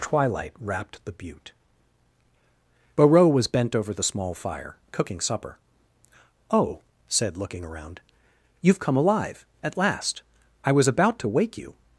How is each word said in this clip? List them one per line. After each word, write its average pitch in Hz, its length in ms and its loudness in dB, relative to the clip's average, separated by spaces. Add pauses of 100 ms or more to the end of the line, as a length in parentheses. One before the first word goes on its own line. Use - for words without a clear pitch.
Twilight 107 580 -2
wrapped 98 460 -8
the 107 60 -8
butte. 85 420 -18 (1400)
Barreau 160 320 8
was 135 200 4
bent 120 280 0
over 107 180 -2
the 92 100 -4
small 92 320 -4
fire, 73 440 -10 (140)
cooking 92 280 -6
supper. - 380 -6 (920)
"Oh," 214 300 0 (280)
said, 92 300 -2
looking 92 260 -8
around, 80 360 -14 (600)
"you've 185 200 4
come 135 160 0
alive, 170 500 0 (160)
at 151 160 -6
last. - 440 -4 (420)
I 139 80 2
was 139 160 6
about 185 320 2
to 120 80 -4
wake 165 280 0
you. - 200 -16 (240)